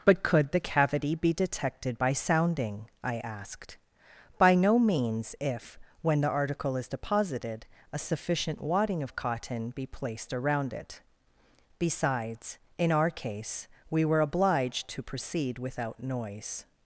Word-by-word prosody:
"But 195 -1 +7
could 150 -4 +4
the 180 - +4
cavity 145 -1 +2
be 165 +1 +2
detected 130 -8 -2
by 130 +1 +3
sounding?" 140 - +1 0.2
I 120 -2 -2
asked. 110 -4 -10 0.6
"By 185 -1 +9
no 200 +6 +6
means, 120 - +1
if, 130 -5 -4 0.2
when 155 -3 +3
the 145 - +3
article 140 -2 -1
is 125 -1 -5
deposited, 125 - -2 0.3
a 150 - -3
sufficient 160 0 -2
wadding 185 0 +1
of 130 - -9
cotton 120 -1 -4
be 130 +2 -7
placed 120 -3 -7
around 140 0 0
it. - - -11 0.8
Besides, 130 -9 -1 0.2
in 170 -1 +3
our 155 +1 +4
case, 110 -9 -7 0.2
we 160 0 +3
were 155 0 +4
obliged 155 -5 +2
to 135 - -7
proceed 130 +1 -4
without 120 -3 -6
noise." 115 -5 -6
140 Hz, 140 wpm, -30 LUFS, 120-165 Hz, 0.8 s, By